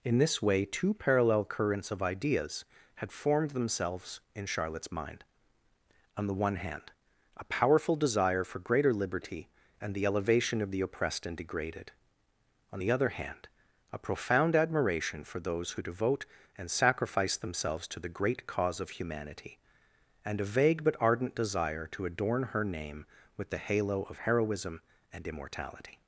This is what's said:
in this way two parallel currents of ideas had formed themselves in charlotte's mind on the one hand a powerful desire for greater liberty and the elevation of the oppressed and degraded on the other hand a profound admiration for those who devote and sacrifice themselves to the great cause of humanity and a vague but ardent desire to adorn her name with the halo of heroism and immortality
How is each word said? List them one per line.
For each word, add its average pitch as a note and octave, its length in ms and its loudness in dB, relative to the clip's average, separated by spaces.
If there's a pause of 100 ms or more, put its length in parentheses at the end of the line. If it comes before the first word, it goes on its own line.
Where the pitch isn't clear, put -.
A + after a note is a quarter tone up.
in A#2+ 140 4
this D3 240 4
way G2+ 240 4
two - 300 0
parallel A#2 500 4
currents G2+ 460 -2
of F#2+ 100 -4
ideas F#2+ 640 -2 (300)
had - 160 -10
formed D3 400 0
themselves F#2+ 680 -4 (140)
in G2+ 140 -8
charlotte's D#2+ 440 -4
mind D#2 320 -8 (920)
on G#2 100 -2
the G2 60 -2
one G2+ 240 0
hand E2 340 -10 (460)
a - 80 -12
powerful D3+ 500 4
desire G2+ 480 2
for - 160 -8
greater B2+ 340 4
liberty F#2 560 -4 (300)
and G#2 160 -6
the G2 100 0
elevation G#2+ 560 4
of G2 100 -2
the F#2+ 100 -2
oppressed - 440 -2
and E2+ 120 -6
degraded E2 540 -8 (840)
on G2 60 -8
the F#2+ 120 -2
other B2+ 200 2
hand - 400 -8 (420)
a - 80 -8
profound C#3 560 2
admiration C3 720 2
for - 160 -8
those E2+ 300 -2
who - 120 -6
devote G#2+ 420 0 (320)
and F2 140 -8
sacrifice A#2 640 2
themselves E2+ 540 -4
to - 100 -10
the F2 160 -8
great G#2 320 0
cause F2+ 320 0
of F#2+ 120 -6
humanity D2+ 680 -10 (640)
and G#2 160 -2
a G2+ 140 -2
vague D#3 320 4
but D3+ 160 4
ardent A#2+ 340 4
desire E2 520 0
to - 180 -6
adorn G#2 380 0
her A2 200 -2
name D2+ 420 -6 (300)
with G2 140 -8
the F2+ 80 -4
halo G2+ 460 0
of - 160 -10
heroism G#2+ 640 0 (300)
and E2+ 160 -12
immortality - 720 -10 (100)